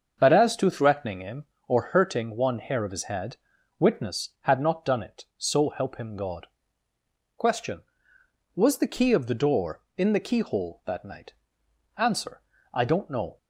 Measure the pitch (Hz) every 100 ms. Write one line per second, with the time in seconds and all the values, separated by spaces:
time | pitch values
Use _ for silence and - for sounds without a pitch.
0 | _ _ 135 170 233 - 190 - 143 143
1 | 117 92 92 131 - _ - 123 - 180
2 | 185 120 113 107 131 120 - 131 104 92
3 | - 101 104 - _ _ _ _ 180 202
4 | 104 - - _ - 131 151 165 - 123
5 | - - - _ - 147 147 - 131 -
6 | 113 101 98 85 - _ _ _ _ _
7 | _ _ _ _ 226 - - 87 _ _
8 | _ _ _ _ _ - 247 277 277 -
9 | 254 202 120 117 147 123 85 - _ -
10 | 196 202 196 240 - 104 87 - - 90
11 | 98 76 - _ _ _ _ _ _ -
12 | 233 196 - - _ _ _ - 123 170
13 | - 131 87 -